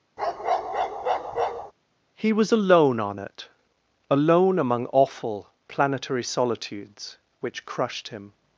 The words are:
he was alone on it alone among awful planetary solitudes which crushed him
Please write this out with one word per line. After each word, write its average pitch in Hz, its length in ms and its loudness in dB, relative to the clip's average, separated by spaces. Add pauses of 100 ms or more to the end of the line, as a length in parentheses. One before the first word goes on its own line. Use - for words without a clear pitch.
(2250)
he 220 140 0
was 208 180 2
alone 175 480 6
on 101 220 -4
it - 300 -14 (600)
alone 170 520 4
among 120 320 0
awful 113 560 0 (200)
planetary 139 560 -2
solitudes 107 920 -6 (240)
which - 260 -8
crushed - 440 -6
him 101 240 -14 (240)